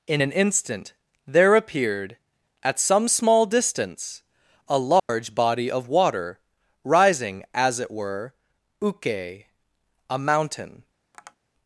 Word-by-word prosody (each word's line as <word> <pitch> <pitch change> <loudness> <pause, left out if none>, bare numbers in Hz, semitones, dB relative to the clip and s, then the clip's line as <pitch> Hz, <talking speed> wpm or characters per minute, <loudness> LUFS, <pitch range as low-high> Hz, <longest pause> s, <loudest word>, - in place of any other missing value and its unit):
In 145 -3 +1
an 135 0 +1
instant 195 +3 -1 0.3
there 180 +9 +6
appeared, 115 - -1 0.5
at - - -2
some 200 +4 +3
small 225 -1 +5
distance, 245 - -2 0.4
a 140 -3 0
large 120 - 0
body 120 +1 0
of 130 -1 -5
water, 155 - 0 0.4
rising 160 - +3
as 125 -1 +1
it 125 - -7
were 105 +4 -9 0.5
Uke 100 - -6
a 130 0 -12
mountain. 150 +2 -3
135 Hz, 110 wpm, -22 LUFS, 115-190 Hz, 0.5 s, there